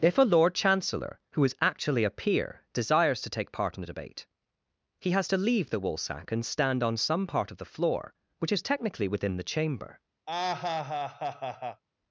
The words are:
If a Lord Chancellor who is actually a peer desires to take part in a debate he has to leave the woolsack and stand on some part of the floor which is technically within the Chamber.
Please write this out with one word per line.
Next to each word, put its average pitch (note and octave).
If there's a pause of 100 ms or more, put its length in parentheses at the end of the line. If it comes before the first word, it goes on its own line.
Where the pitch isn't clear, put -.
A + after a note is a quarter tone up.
If E3+
a C4+
Lord F3+
Chancellor F#3+ (140)
who D3+
is C3
actually D3
a G2+
peer - (120)
desires D3+
to A2
take G#2
part G2
in F#2+
a F2
debate D#2+ (720)
he F3+
has F#3
to F#3+
leave G3+
the G#2+
woolsack D#2
and A2+
stand C3
on A2+
some F3
part G#2+
of F2
the -
floor D3+ (260)
which E3
is G3+
technically A3+
within F#2+
the F2+
Chamber. - (2000)